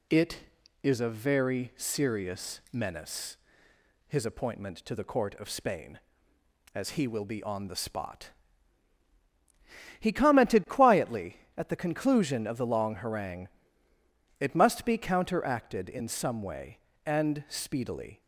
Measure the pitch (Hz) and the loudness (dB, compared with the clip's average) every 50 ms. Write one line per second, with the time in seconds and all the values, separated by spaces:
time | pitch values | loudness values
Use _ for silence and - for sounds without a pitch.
0 | _ _ 156 160 165 165 - - - - _ _ _ _ _ _ - 139 131 113 | _ _ 4 4 4 4 -2 -16 -16 -20 _ _ _ _ _ _ 0 0 2 2
1 | 120 117 113 107 110 143 143 139 131 131 127 127 123 117 _ - - - - - | 0 -2 -4 -2 0 2 2 2 2 2 0 -2 -4 -6 _ -8 -8 -6 -2 0
2 | 143 131 113 104 95 90 90 - - - - - _ - - 120 110 95 85 78 | 0 0 0 -2 -4 -6 -6 -8 -10 -12 -12 -14 _ -8 -4 -4 -4 -4 -4 -8
3 | 76 - - - - - - _ _ _ _ _ _ _ _ _ _ _ _ _ | -10 -10 -10 -10 -10 -12 -14 _ _ _ _ _ _ _ _ _ _ _ _ _
4 | _ _ - 143 - 113 - - 135 120 107 - 101 98 87 - _ - 127 104 | _ _ -4 -2 -2 -4 -6 -4 -6 -6 -6 -6 -10 -10 -10 -12 _ -8 -8 -8
5 | 98 - - 127 104 101 - - 107 - - - - - 98 80 - - - - | -6 -4 -2 -2 -2 -2 -4 -10 -12 -10 -10 -6 -6 -6 -6 -6 -10 -16 -20 -20
6 | _ _ _ _ _ _ _ _ _ _ _ _ _ - _ 107 95 - - 165 | _ _ _ _ _ _ _ _ _ _ _ _ _ -10 _ -8 -8 -4 -2 -2
7 | 143 120 110 107 101 98 113 104 - 104 101 98 101 92 92 - - - - 92 | -2 -2 -2 -4 -6 -6 -8 -6 -6 -6 -6 -6 -6 -6 -6 -8 -8 -6 -6 -8
8 | - - - _ - - - _ _ _ _ _ _ _ _ _ _ _ _ _ | -8 -8 -12 _ -20 -20 -20 _ _ _ _ _ _ _ _ _ _ _ _ _
9 | _ _ _ _ _ _ _ _ _ _ _ _ _ - - - - - - - | _ _ _ _ _ _ _ _ _ _ _ _ _ -20 -20 -20 -20 -20 -18 -2
10 | - 220 190 - 247 302 285 269 247 - - 214 170 - - - 262 254 214 165 | -2 -2 2 4 6 8 8 8 8 8 6 4 4 4 6 8 8 10 10 8
11 | 117 - 120 104 85 87 - - _ _ _ - 165 - 165 - - 175 156 - | 4 2 -2 -4 -4 -6 -12 -16 _ _ _ -8 -4 -4 -4 -4 -2 -4 -4 0
12 | - 262 269 233 185 131 139 113 110 107 117 120 127 117 120 110 110 110 107 95 | 2 4 6 6 4 4 0 -2 -2 -4 -2 -2 0 2 2 2 2 0 -2 -4
13 | 110 113 110 107 101 95 87 90 92 - _ _ _ _ _ _ _ _ _ _ | -6 -4 -4 -4 -4 -6 -8 -10 -12 -14 _ _ _ _ _ _ _ _ _ _
14 | _ _ _ _ _ _ _ _ 135 135 - 165 185 233 - - - 233 226 220 | _ _ _ _ _ _ _ _ -4 -2 4 6 4 4 4 0 0 0 0 0
15 | - - 185 180 185 - 180 170 - 147 123 113 - - - 98 92 - - - | 0 0 0 0 0 0 -2 -2 0 -2 -4 -4 -6 -6 -8 -6 -6 -6 -8 -8
16 | - 113 - - - 139 120 113 101 92 78 67 69 71 110 _ _ _ _ _ | -6 -6 -6 -4 -4 -4 -4 -4 -6 -6 -8 -8 -10 -12 -16 _ _ _ _ _
17 | _ 156 151 151 156 151 147 151 147 - - - - - - 135 117 104 87 67 | _ -2 0 2 2 0 0 -2 -6 -10 -10 -10 -8 -6 -6 -6 -4 -4 -6 -8
18 | 58 - - _ _ | -8 -12 -14 _ _